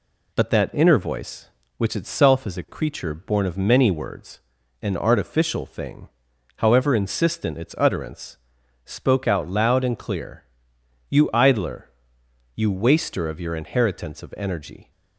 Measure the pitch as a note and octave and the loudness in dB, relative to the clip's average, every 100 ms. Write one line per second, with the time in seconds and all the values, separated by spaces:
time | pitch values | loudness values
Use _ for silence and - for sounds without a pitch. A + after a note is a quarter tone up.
0 | _ _ _ - A2 A2 F#2+ B2+ F3 B2 | _ _ _ -4 2 2 2 2 4 4
1 | F2 A#1+ B1 - - _ _ _ A#2 G#2 | 2 -6 -8 -16 -20 _ _ _ -2 -2
2 | - - C#3 C3+ G2+ F2+ - - D3+ - | -8 2 4 4 -2 -8 -10 -4 -4 -4
3 | E2 D#2 - G#2 F#2+ F2 G2 B2+ A#2+ D#2+ | -6 -6 -2 0 0 0 4 6 4 2
4 | A#1 G1+ - - _ _ _ _ G#2 F#2+ | -6 -12 -18 -20 _ _ _ _ -4 -2
5 | A2 A#2 F2+ D3+ E3+ - C2+ - C#2 G1+ | 2 2 2 -2 -2 -4 -6 -8 -10 -10
6 | - _ _ _ _ _ A2 B2 C3+ A#2+ | -20 _ _ _ _ _ 4 4 4 0
7 | G2 - E3+ - F2+ D2+ E2+ - C#3 F2+ | 0 0 0 0 -6 -6 -10 0 0 0
8 | B1 - - - _ _ _ _ - - | -8 -12 -18 -20 _ _ _ _ -20 -4
9 | C3+ C3 - G2 D#2 G2+ A2+ B2+ B2+ A#2 | 0 0 2 -2 0 0 2 2 0 -4
10 | - F2+ G#1+ - _ _ _ _ _ _ | -4 -6 -6 -14 _ _ _ _ _ _
11 | _ C#3 D3+ A#2+ C3+ A#2 D#2+ A#1 - _ | _ 2 2 4 4 4 -2 -8 -16 _
12 | _ _ _ _ _ - A2 F#2+ A#2 D#3 | _ _ _ _ _ -2 -2 2 2 2
13 | - F#2+ D#2+ D#2 E2+ E2 D#2+ B2+ A2+ - | 0 -6 -6 -4 -6 -6 -4 0 0 -2
14 | E2 D2 E2 - G2 F2 D2 - - _ | -10 -10 -14 -8 -6 -6 -8 -18 -20 _
15 | _ | _